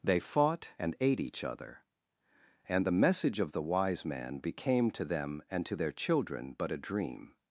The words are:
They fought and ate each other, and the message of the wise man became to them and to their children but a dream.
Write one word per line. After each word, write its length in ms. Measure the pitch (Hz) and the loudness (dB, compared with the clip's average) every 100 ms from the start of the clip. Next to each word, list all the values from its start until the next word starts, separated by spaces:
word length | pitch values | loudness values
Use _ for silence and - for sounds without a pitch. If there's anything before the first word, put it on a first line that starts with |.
They 160 | - 92 | 4 2
fought 500 | - 151 147 165 - - | 2 2 2 2 -10 -4
and 180 | 85 - | -4 2
ate 200 | 131 123 | 2 2
each 240 | 65 - | -2 -4
other, 400 | 65 58 55 58 _ _ _ _ _ _ _ _ - | -6 -6 -12 -16 _ _ _ _ _ _ _ _ -2
and 160 | 92 | 2
the 140 | 95 90 | 4 6
message 400 | 147 185 147 107 | 6 6 0 0
of 120 | 85 | -2
the 120 | 82 | -2
wise 420 | 78 90 95 90 | 0 2 2 0
man 320 | 82 67 62 69 | -4 -4 -6 -4
became 540 | 82 - - 123 120 | -6 -4 0 2 2
to 140 | - | 0
them 360 | 78 82 73 73 - | -4 -2 -4 -8 -6
and 160 | 92 | -6
to 100 | 87 | -4
their 160 | 87 80 | -2 -2
children 640 | - - 160 113 64 65 | -2 0 0 0 -6 -8
but 180 | - 90 | -6 -4
a 60 | 76 | -4
dream. 580 | - 101 78 57 57 _ _ | -4 -2 -2 -6 -16 _ _